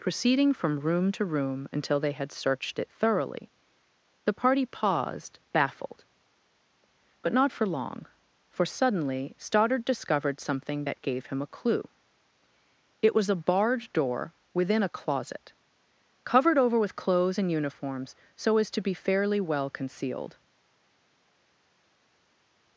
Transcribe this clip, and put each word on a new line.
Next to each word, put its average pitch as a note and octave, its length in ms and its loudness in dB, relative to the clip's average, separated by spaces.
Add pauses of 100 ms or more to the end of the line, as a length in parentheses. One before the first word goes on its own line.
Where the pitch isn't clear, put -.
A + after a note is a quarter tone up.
Proceeding C4 520 2
from D3+ 260 0
room F3 320 2
to G#3 140 -2
room C3+ 460 -2
until D3 280 0
they C#3+ 140 -2
had C#3 180 -6
searched - 480 -2
it - 100 -6
thoroughly, - 600 -2 (760)
the G#3 80 2
party C4 320 2
paused - 720 -2 (160)
baffled. - 520 -2 (1160)
But - 120 -2
not C4 180 4
for - 160 -2
long, D3 400 -6 (420)
for - 160 0
suddenly D3+ 720 -2
Stoddard A3+ 480 0
discovered D3 540 0
something D3 460 -4
that C#3+ 180 -6
gave B2+ 240 -4
him C3+ 160 -4
a C#3+ 60 -6
clue. - 380 -2 (1160)
It A3 120 4
was G3+ 160 2
a G3 60 2
barred G#3 560 0
door, C#3 400 0 (220)
within F#3 300 2
a F#3 120 -4
closet, - 560 -6 (720)
covered C4+ 340 4
over A#3+ 220 4
with G3+ 160 0
clothes F#3 420 2
and F#3+ 140 0
uniforms C#3 640 -4 (220)
so A3 220 2
as G#3+ 120 0
to - 100 -2
be F#3 140 -2
fairly G3+ 460 0
well D3 280 -2
concealed. - 680 -8 (2500)